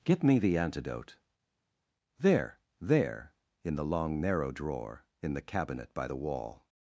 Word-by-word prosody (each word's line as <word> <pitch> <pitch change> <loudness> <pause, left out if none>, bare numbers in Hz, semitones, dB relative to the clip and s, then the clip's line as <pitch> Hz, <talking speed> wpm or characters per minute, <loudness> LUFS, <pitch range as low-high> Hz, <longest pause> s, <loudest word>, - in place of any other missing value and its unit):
Get 175 +1 +4
me 135 -2 +8
the 95 -6 +3
antidote; 75 -7 -4 1.0
there, - - +4 0.2
there, - - +2 0.3
in 80 -3 -1
the 75 - -3
long 80 -1 -1
narrow 85 -8 0
drawer 75 -1 -7 0.2
in 75 - -3
the 70 - -5
cabinet 60 -1 -5
by - - -3
the 65 - -5
wall. 75 +1 -6
75 Hz, 150 wpm, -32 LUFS, 70-90 Hz, 1.0 s, me